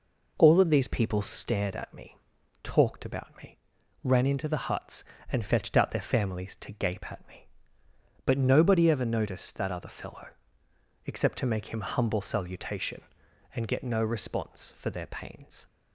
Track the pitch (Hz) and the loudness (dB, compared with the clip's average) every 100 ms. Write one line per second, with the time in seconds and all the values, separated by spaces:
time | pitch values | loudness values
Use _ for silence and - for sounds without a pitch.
0 | _ _ _ - 156 170 180 147 127 - | _ _ _ 6 8 8 6 4 2 0
1 | 110 107 101 - - 104 101 - - - | 0 0 -2 -4 -2 -2 -2 -6 -10 -14
2 | - - _ _ _ _ - - 120 - | -18 -20 _ _ _ _ 0 2 2 0
3 | 110 95 - - - _ _ _ _ _ | -8 -8 -10 -18 -20 _ _ _ _ _
4 | 131 127 131 139 147 147 - 107 - - | 0 2 2 0 -2 -4 -2 -4 -4 -8
5 | - - - 127 107 117 - 127 104 107 | -8 -18 -4 -4 0 0 2 2 2 -2
6 | - 117 101 90 92 - - 104 90 90 | 0 0 0 -4 -8 -10 -12 -4 -4 -4
7 | - - - - - - _ _ _ - | -10 -12 -14 -20 -20 -20 _ _ _ -20
8 | _ _ - 135 131 139 170 185 165 139 | _ _ 0 2 6 6 6 6 4 4
9 | 120 113 107 90 - - 95 90 - - | 0 0 -2 -4 -10 -6 -4 -4 -8 -12
10 | 95 - - _ _ _ _ _ _ _ | -12 -12 -18 _ _ _ _ _ _ _
11 | - - 131 - 131 110 - 113 95 - | -8 0 0 0 -2 -2 -2 -6 -4 0
12 | 117 107 - 107 90 90 - 101 - - | 0 0 -2 -4 -4 -8 -6 -6 -6 -10
13 | _ _ _ _ _ - 113 127 123 113 | _ _ _ _ _ -6 -4 -4 -2 -2
14 | 110 113 - 104 - - - - 113 90 | 0 -2 -2 -4 -4 -8 -10 -6 -8 -6
15 | 85 - - - 143 - - _ _ | -10 -10 -10 -14 -18 -20 -20 _ _